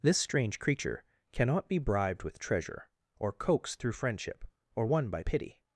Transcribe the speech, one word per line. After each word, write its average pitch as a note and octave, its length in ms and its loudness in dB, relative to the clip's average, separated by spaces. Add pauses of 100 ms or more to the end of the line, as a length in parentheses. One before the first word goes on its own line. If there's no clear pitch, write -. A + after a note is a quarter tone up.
This E3+ 140 6
strange A#2+ 400 0
creature - 460 -2 (280)
cannot C3 360 2
be F#3 100 0
bribed G2+ 460 0
with - 160 -8
treasure, - 500 -4 (300)
or G#2 120 0
coaxed - 480 0
through A#2+ 120 -2
friendship, - 540 -4 (300)
or A2+ 120 0
won D#3 240 2
by E2+ 140 -4
pity. - 420 -2 (120)